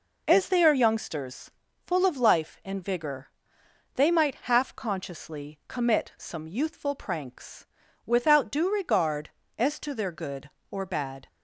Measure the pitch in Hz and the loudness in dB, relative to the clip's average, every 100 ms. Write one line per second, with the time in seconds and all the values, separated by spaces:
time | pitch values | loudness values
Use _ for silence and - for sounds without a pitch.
0 | _ _ - 381 - 359 330 277 226 220 | _ _ 4 4 4 4 4 6 4 2
1 | - 151 131 - - _ _ _ - 359 | -4 -6 -6 -10 -20 _ _ _ -2 2
2 | 370 277 233 170 156 - 190 196 175 180 | 2 4 4 4 0 -12 -8 -6 -4 -4
3 | 156 131 - _ _ _ _ _ _ - | -4 -6 -10 _ _ _ _ _ _ 0
4 | 302 339 294 - - 240 254 - 233 190 | 2 4 0 -4 0 0 0 -8 -4 -4
5 | - 160 - 151 147 151 - - 240 196 | -4 -12 -10 -8 -8 -12 -10 -2 2 2
6 | - _ - 160 160 196 311 _ 190 190 | 0 _ -10 -10 -6 -2 -4 _ -6 -4
7 | - 165 131 - - - - _ _ _ | -4 -4 -6 -14 -18 -20 -20 _ _ _
8 | - 240 302 294 202 285 349 415 370 202 | 0 2 6 4 4 -2 0 -2 0 2
9 | 160 151 156 _ _ - 262 - 294 240 | 2 -2 -6 _ _ -2 -2 -2 -8 -4
10 | 196 165 151 139 143 _ _ 196 190 165 | -4 -4 -6 -6 -10 _ _ -6 -4 -2
11 | 135 135 - _ | -4 -8 -16 _